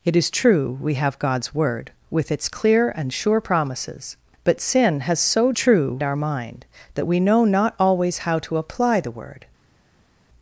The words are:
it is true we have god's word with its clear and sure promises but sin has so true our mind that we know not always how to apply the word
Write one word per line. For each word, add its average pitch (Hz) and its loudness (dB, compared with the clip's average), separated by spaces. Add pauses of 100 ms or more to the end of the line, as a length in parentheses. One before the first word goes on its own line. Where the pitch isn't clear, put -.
it 165 0
is 170 2
true 139 2
we 143 -2
have 139 -2
god's 131 -4
word 131 -4 (180)
with 160 -2
its - -4
clear 220 2
and 143 -6
sure 214 0
promises - -4 (300)
but - 2
sin 185 2
has 165 0
so 240 2
true 139 2
our 143 -2
mind 143 -6 (300)
that - -2
we 175 2
know 214 4
not 208 2
always 180 2
how 165 -2
to 160 -4
apply 226 0
the 135 -8
word - -16 (960)